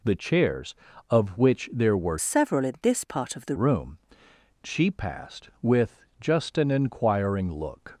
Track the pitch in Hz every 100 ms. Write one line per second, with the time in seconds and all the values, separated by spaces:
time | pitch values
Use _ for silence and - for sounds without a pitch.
0 | 113 95 - 170 123 67 - - - -
1 | _ 117 101 90 127 120 - 120 113 98
2 | 85 80 - 294 302 143 131 - 233 247
3 | - 139 123 - - 143 135 110 64 73
4 | _ _ - _ _ _ - - 185 -
5 | 90 - - - - _ 117 123 113 _
6 | _ _ - 165 - - 143 139 135 -
7 | 113 101 101 98 92 76 76 - - -